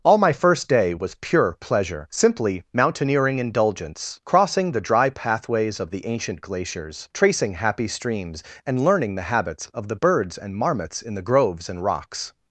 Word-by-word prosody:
All - - +8
my 190 -7 +5
first 180 +3 +3
day 85 -1 +3
was 85 - -6
pure - - +2
pleasure; 75 +1 -2
simply 105 - +1
mountaineering 135 +1 +2
indulgence, 110 -4 -2
crossing 185 0 +3
the - - -2
dry 135 - +3
pathways 110 -3 -2
of - - -6
the 95 -2 -8
ancient 115 -1 -5
glaciers, 90 -5 -8
tracing 195 - +3
happy 110 +4 -1
streams, 95 -10 -6 0.2
and 130 -2 -1
learning 185 - +3
the 95 -3 -7
habits - - -2
of 100 - -8
the 110 -3 -6
birds 100 - +2
and 100 -1 -10
marmots 115 +4 -2
in 115 - -9
the 95 - -7
groves 90 -7 +2
and 90 -1 -8
rocks. - - -4
110 Hz, 170 wpm, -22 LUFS, 95-135 Hz, 0.2 s, All